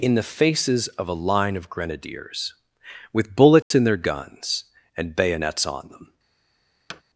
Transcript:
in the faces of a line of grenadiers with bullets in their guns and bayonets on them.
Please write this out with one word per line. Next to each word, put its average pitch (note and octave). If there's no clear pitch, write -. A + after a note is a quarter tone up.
in B2+
the A2
faces C#3
of -
a F2+
line G2
of F2
grenadiers D2+
with A2
bullets D3+
in C3
their A2
guns -
and E2
bayonets E2
on C#2+
them. -